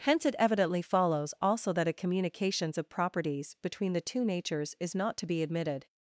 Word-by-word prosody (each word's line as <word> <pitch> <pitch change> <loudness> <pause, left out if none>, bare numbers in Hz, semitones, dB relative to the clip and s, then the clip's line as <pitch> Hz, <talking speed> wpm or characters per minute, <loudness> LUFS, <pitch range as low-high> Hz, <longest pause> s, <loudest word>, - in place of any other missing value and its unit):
Hence 305 +3 +4
it 280 - +3
evidently 195 -6 +4
follows 170 -5 +2
also 205 0 +3
that 170 -1 +2
a 165 - +2
communications 185 -1 -1
of 165 -1 -5
properties 160 -6 -2
between 185 +1 -2
the 170 - 0
two 250 +5 -1
natures 165 -6 -2
is 175 0 -4
not 200 +4 0
to 205 - -4
be 165 -2 0
admitted. 160 -4 -3
175 Hz, 185 wpm, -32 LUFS, 165-195 Hz, -, Hence